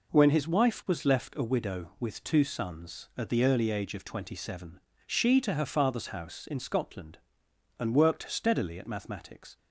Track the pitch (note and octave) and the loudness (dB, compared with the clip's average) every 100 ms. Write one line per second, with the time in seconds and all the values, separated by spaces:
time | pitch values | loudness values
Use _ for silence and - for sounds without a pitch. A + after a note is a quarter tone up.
0 | _ D3+ D3 D3+ D3 F3 A#3+ - - E3 | _ 6 8 6 2 2 2 0 -4 0
1 | C#3 C3 - - A#2 B2 A2 F#2 E2 - | 2 2 0 -6 0 0 0 -4 -8 -6
2 | A#2 - - D#3 C#3+ - F#2 E2 E2+ - | -6 -6 0 2 2 -2 -6 -8 -12 -16
3 | - - A2+ A#2+ B2+ C3 A2+ G#2 G2+ G2+ | -14 -8 -2 2 4 4 2 0 -4 -8
4 | - A2 F2+ F#2 - F2+ E2+ E2+ _ _ | -8 -8 -8 -10 -8 -8 -10 -16 _ _
5 | - - A#3+ C4 A3+ D3+ D3 D#3 C3+ A#2+ | -6 0 4 4 2 -2 0 2 2 0
6 | - F#2 E2 - - C3+ - F#3+ - - | -6 -8 -10 -12 -8 -8 -2 -2 -2 -12
7 | D#2+ F2 _ _ _ _ _ - A#2 B2+ | -14 -18 _ _ _ _ _ -4 0 4
8 | D#3+ - - - A3+ E3+ F2+ F2 A#2 G#2 | 4 2 -8 -4 0 0 -2 -6 -8 -10
9 | - G2+ - - - - _ | -8 -12 -12 -18 -20 -20 _